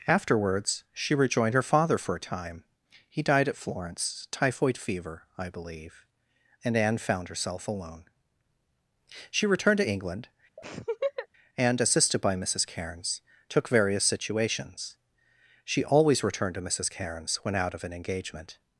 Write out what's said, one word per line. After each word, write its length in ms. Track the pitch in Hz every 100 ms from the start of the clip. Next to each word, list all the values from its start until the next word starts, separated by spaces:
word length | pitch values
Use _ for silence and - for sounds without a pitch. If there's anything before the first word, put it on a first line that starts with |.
| -
Afterwards 760 | 170 - 117 101 95 - - _
she 220 | - -
rejoined 380 | 143 131 - 113
her 100 | 131
father 340 | - 151 165 110
for 180 | -
a 100 | 85
time. 380 | - 92 87 82 _ _ _ - _
He 120 | -
died 260 | 151 139 139
at 100 | -
Florence 680 | - - 87 - - - -
typhoid 460 | - 135 - 135 123
fever, 500 | - 90 82 82 _ -
I 120 | 90
believe 560 | 90 85 80 80 - _ _ _ _ _ _
and 140 | 120 113
Anne 220 | 107 113
found 280 | - 95 92
herself 400 | 98 - 92 -
alone. 380 | 104 82 82 - _ _ _ _ _ _ _ _ _ _ - -
She 160 | - 208
returned 320 | 185 208 208
to 100 | 190
England, 380 | 98 92 95 - _ _ - - - - 440 554 - 427 _ _ -
and 240 | 123 123
assisted 400 | 120 160 - -
by 140 | 101
Missus 300 | 92 92 -
Cairns, 560 | - - 82 85 - - _ _ _
took 200 | 151 -
various 360 | 120 98 101
situations. 920 | - 101 - 107 113 - - 92 - - _ _ _ _ _ _
She 200 | - -
always 400 | - 143 156 127
returned 320 | 107 - 101 92
to 40 |
Missus 280 | 90 - 90
Cairns 480 | - 90 82 80 -
when 100 | 107
out 180 | 98 90
of 120 | 87
an 80 | 92
engagement. 640 | 87 87 92 - 82 80 - _